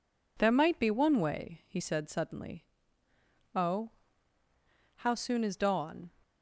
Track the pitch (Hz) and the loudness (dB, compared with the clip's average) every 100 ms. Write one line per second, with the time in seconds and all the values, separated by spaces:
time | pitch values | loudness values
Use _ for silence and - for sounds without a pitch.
0 | _ _ _ - 220 247 320 330 220 214 | _ _ _ 0 4 6 4 4 0 2
1 | 311 269 156 - - 165 _ 180 - 156 | 2 4 2 -2 -8 -14 _ -6 -2 -4
2 | 151 - 156 - - 170 _ _ _ _ | -2 -4 -4 -6 -10 -14 _ _ _ _
3 | _ _ _ _ _ 185 175 196 226 _ | _ _ _ _ _ -2 0 -2 -6 _
4 | _ _ _ _ _ _ _ _ _ _ | _ _ _ _ _ _ _ _ _ _
5 | 240 233 - 240 214 180 202 185 156 - | -2 -2 -2 0 0 0 0 0 -4 -10
6 | 175 _ _ _ | -16 _ _ _